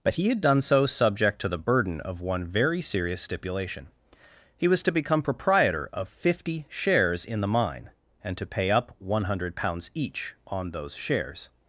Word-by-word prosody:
But - - +1
he 180 +6 +1
had 245 -4 0
done 140 -3 +5
so 140 0 +5
subject 105 -6 +3
to 100 - -1
the 90 -1 -4
burden 90 - +1
of 90 +2 -9
one 90 0 -3
very 125 - +1
serious 90 - +1
stipulation. 95 0 -5 0.7
He 175 - +2
was 180 0 +5
to 185 - +3
become 155 -2 +1
proprietor 190 +8 +2
of 95 - -6
fifty 165 -3 -2
shares 90 - +2
in 110 -2 -4
the 100 - -1
mine, 110 -6 -1 0.3
and - - -5
to - - -4
pay 95 0 -2
up 120 +3 +2
one 100 +1 -2
hundred 90 -3 -4
pounds 85 0 -3
each - - -5
on 95 -3 -5
those 75 -3 -8
shares. - - -3
105 Hz, 185 wpm, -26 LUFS, 90-150 Hz, 0.7 s, done